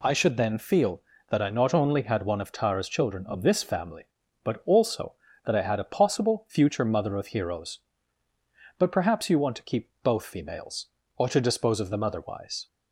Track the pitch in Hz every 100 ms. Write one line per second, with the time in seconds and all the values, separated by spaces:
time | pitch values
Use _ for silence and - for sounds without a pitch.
0 | 131 143 175 120 113 110 - 185 110 85
1 | _ _ _ 107 98 110 131 170 143 147
2 | 120 110 95 104 98 - 107 95 92 -
3 | 127 95 98 95 135 208 - - 85 80
4 | - _ _ _ - 117 - 208 220 -
5 | - _ _ _ - 107 92 104 - -
6 | 202 - 220 220 _ - 143 - 117 107
7 | 101 101 - 113 87 87 82 - _ _
8 | _ _ _ _ _ _ - _ 180 190
9 | 185 220 - 160 143 110 - 120 - _
10 | 135 110 - 92 78 82 - - - _
11 | _ - 127 143 120 - 120 107 95 104
12 | 104 85 - - - - - _ _